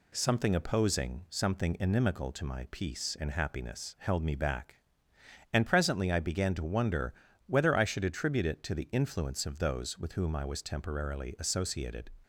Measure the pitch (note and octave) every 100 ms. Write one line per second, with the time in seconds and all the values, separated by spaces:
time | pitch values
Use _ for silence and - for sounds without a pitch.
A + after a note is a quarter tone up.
0 | _ - - A#2+ A2+ F2 - A2+ G#2+ E2+
1 | B1+ B1+ - - G2 F#2 E2+ E2 F#2 A2
2 | A#2+ - C2 - D2 C2 B1+ - E2 -
3 | - - D2+ D2 D2 - A#1+ - - -
4 | - F2+ D#2+ C#2+ D2 B1+ - _ _ _
5 | _ _ - - - A2+ A2+ F3+ E3+ F2
6 | F#2 F2 E2 E2 F#2+ E2+ D#2+ G#2+ A#2 E2
7 | B1+ - - _ - C3 D#3+ G2+ G#2+ -
8 | F#2+ - D#3 C3+ E2 D2 - D2+ - B2
9 | C#3 - C#2+ C2+ - C#2 E2 B1+ B1 -
10 | E2+ - F2 D2+ C#2 C#2+ - D2 D#2 D2
11 | D2 C#2 B1+ - - F#2 F#2 - B1+ A#1
12 | - -